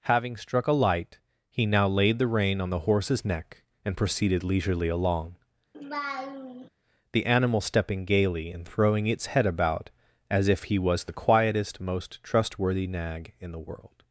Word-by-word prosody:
Having 120 -1 +1
struck 125 +3 -2
a 150 - +3
light, 100 -12 +1 0.3
he 120 - 0
now 100 -1 +4
laid 100 +3 +3
the 130 - +2
rein 100 -5 +1
on 90 -1 -3
the 90 -3 -3
horse's 105 +4 +1
neck 90 -5 -6 0.2
and - - -4
proceeded 95 -4 +1
leisurely 95 -2 0
along, 85 0 -2 1.7
the 115 -2 +1
animal 120 -3 +3
stepping 95 +1 0
gaily 90 -4 +1
and 85 0 -12
throwing 105 +2 +2
its 115 0 -1
head - - +2
about 80 -3 -1 0.4
as 100 0 +2
if 100 -4 +2
he 100 - 0
was 90 -2 0
the - - -11
quietest, 110 -3 +2
most 90 -1 -7
trustworthy 95 -4 0
nag 85 -3 -8
in 90 -2 -11
the 80 - -11
world. 80 - -15
95 Hz, 160 wpm, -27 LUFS, 90-110 Hz, 1.7 s, now